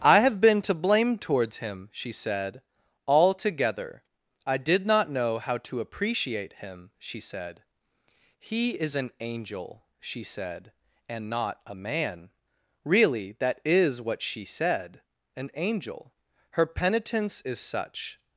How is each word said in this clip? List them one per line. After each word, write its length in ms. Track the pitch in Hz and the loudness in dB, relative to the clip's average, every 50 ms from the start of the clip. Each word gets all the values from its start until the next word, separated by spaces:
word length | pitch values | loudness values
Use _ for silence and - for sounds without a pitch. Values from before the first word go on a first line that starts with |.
| - | 8
I 180 | 143 165 202 | 8 8 8
have 200 | 233 269 226 190 | 8 4 4 6
been 220 | 202 226 214 208 196 | 6 6 6 6 2
to 100 | - 185 | 0 0
blame 460 | 156 156 190 208 214 233 240 240 196 | 0 4 4 4 4 4 2 0 -2
towards 380 | - - 147 127 117 113 - | 0 0 2 2 2 0 -2
him, 320 | - 120 107 98 95 95 104 | -8 -6 -6 -6 -8 -12 -14
she 200 | - - - 123 | -12 -10 -8 -6
said, 520 | 110 - - 113 101 98 98 98 104 131 _ _ _ _ _ _ _ _ _ | -6 -4 -2 -2 -2 -2 -2 -4 -6 -10 _ _ _ _ _ _ _ _ _
altogether; 960 | - 143 151 170 190 190 190 - 208 170 139 127 113 101 104 95 - - - _ _ _ _ _ _ _ _ _ | 4 6 6 6 6 4 0 -2 -4 0 2 0 0 0 -2 -8 -8 -10 -16 _ _ _ _ _ _ _ _ _
I 100 | 135 135 | -2 -2
did 300 | 135 127 151 175 196 190 | 0 2 2 2 2 4
not 240 | 214 214 214 190 151 | 2 2 2 2 0
know 260 | 143 127 120 117 113 | 0 0 2 2 0
how 220 | 113 - 139 123 120 | -2 -2 -4 -4 -4
to 200 | - - 131 120 | -4 -4 -4 -4
appreciate 760 | 107 _ - - 202 220 233 - - 131 113 104 98 87 - | -6 _ -4 -4 -2 -2 0 -2 -2 -2 -4 -6 -6 -8 -12
him, 360 | - - 98 92 90 87 90 _ | -14 -12 -12 -12 -14 -16 -20 _
she 220 | _ - - - 110 | _ -12 -10 -10 -8
said; 420 | - - - 95 87 87 87 - _ _ _ _ _ _ _ _ _ _ _ _ _ _ _ _ | -8 -8 -8 -8 -8 -10 -12 -14 _ _ _ _ _ _ _ _ _ _ _ _ _ _ _ _
he 320 | - - 220 226 240 240 | -10 -4 -2 0 0 0
is 240 | 226 151 160 151 143 | 0 -2 -2 0 0
an 160 | 143 131 117 _ _ | -2 -2 -2 _ _
angel, 640 | 113 117 117 117 110 - 104 95 87 80 - - _ _ _ _ | -8 -6 -6 -6 -6 -6 -8 -8 -8 -10 -14 -18 _ _ _ _
she 240 | - - - 120 107 | -8 -8 -8 -6 -6
said, 480 | - - 107 95 90 85 85 90 - _ _ _ _ _ _ _ | -6 -6 -6 -6 -6 -8 -10 -12 -18 _ _ _ _ _ _ _
and 220 | - 117 113 107 107 | -10 -8 -8 -6 -4
not 320 | 113 120 117 101 - _ _ | -2 -2 -2 -2 -4 _ _
a 80 | - | -14
man. 580 | 104 95 95 110 131 165 156 110 90 85 85 92 _ _ _ _ _ _ _ _ _ _ _ | -14 -10 -6 -6 -4 -2 -2 -4 -6 -8 -16 -20 _ _ _ _ _ _ _ _ _ _ _
Really, 480 | 143 175 226 233 165 127 110 98 95 104 _ | 2 4 4 4 4 2 0 -4 -6 -4 _
that 200 | 135 127 - - _ | 0 0 0 0 _
is 360 | 151 170 190 185 151 123 120 | 2 4 4 4 4 2 -2
what 220 | 113 113 107 - | -4 -4 -4 -4
she 220 | - - - 113 101 | -4 -6 -6 -6 -8
said 580 | - - - 160 170 147 101 90 87 90 - _ _ _ _ _ _ _ | -8 -4 -2 -2 0 0 -2 -4 -10 -16 -20 _ _ _ _ _ _ _
an 140 | 135 135 135 - | -10 -10 -10 -6
angel. 580 | 147 170 208 233 196 - 110 80 - - - _ _ _ _ _ _ _ _ | -4 -4 -2 -2 -4 -6 -8 -10 -12 -14 -20 _ _ _ _ _ _ _ _
Her 140 | - - 165 | 0 0 0
penitence 760 | 165 - - 180 185 214 226 226 - - 220 214 202 - - | 2 0 0 0 2 2 0 -2 -2 -2 -2 0 0 -2 -4
is 160 | - 131 123 - | -4 -4 -4 -4
such... 600 | - - - 107 - - - - - - - _ _ _ _ | -4 -2 -2 -4 -4 -6 -8 -10 -10 -10 -12 _ _ _ _